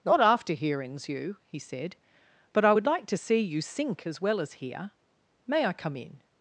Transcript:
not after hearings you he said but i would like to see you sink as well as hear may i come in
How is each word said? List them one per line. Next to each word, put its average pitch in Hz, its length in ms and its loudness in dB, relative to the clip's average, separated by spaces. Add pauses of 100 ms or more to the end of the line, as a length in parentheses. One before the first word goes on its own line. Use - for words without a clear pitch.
not 320 180 4
after 220 320 4
hearings 139 540 -4
you 147 300 -6 (100)
he 151 120 -10
said 139 360 -10 (580)
but 208 120 4
i 214 80 8
would 214 160 4
like 294 200 0
to 196 100 -2
see 226 260 2
you 156 200 -2
sink 277 460 -6
as 156 140 -8
well 196 200 0
as 147 140 -6
hear 151 380 -10 (540)
may 294 180 0
i 185 80 0
come 147 240 -6
in - 260 -14 (180)